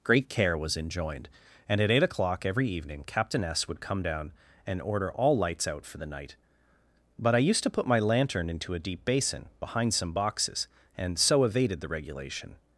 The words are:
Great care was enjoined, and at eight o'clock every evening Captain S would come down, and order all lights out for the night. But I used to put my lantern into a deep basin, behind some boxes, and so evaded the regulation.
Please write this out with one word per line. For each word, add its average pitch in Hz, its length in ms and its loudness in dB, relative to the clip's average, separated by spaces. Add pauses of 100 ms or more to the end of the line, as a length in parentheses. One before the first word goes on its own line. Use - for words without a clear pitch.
Great - 260 4
care 90 280 2
was 78 200 -2
enjoined, 80 520 -4 (400)
and 104 100 4
at 104 120 4
eight 131 120 6
o'clock 92 420 0
every 107 220 2
evening 73 400 -6
Captain 110 360 -2
S 82 240 -2
would - 140 -8
come 98 220 -4
down, 78 300 -4 (320)
and 92 160 -4
order 95 300 -2
all 139 260 2
lights 85 300 -2
out 76 180 -8
for - 120 -16
the 78 100 -8
night. 71 300 -12 (840)
But 117 160 4
I 120 40 6
used 170 260 4
to 240 60 2
put - 160 -2
my 120 120 6
lantern 107 500 2
into 82 260 -4
a 87 40 -2
deep 87 260 -8
basin, 127 440 -2 (100)
behind 117 340 -2
some 87 200 -2
boxes, - 540 -2 (300)
and 87 220 -2
so 143 240 6
evaded 107 380 2
the 78 80 -8
regulation. 69 680 -8 (220)